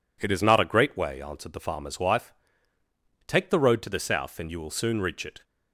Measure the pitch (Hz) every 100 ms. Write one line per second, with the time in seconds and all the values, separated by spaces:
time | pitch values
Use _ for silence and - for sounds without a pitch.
0 | _ _ 104 95 107 110 87 107 143 -
1 | 78 67 71 73 80 76 - 78 73 -
2 | 90 117 - _ _ _ _ _ _ _
3 | _ _ - 170 196 185 135 117 - 95
4 | - 85 67 - 80 85 78 - 113 113
5 | 92 - - - _ _ _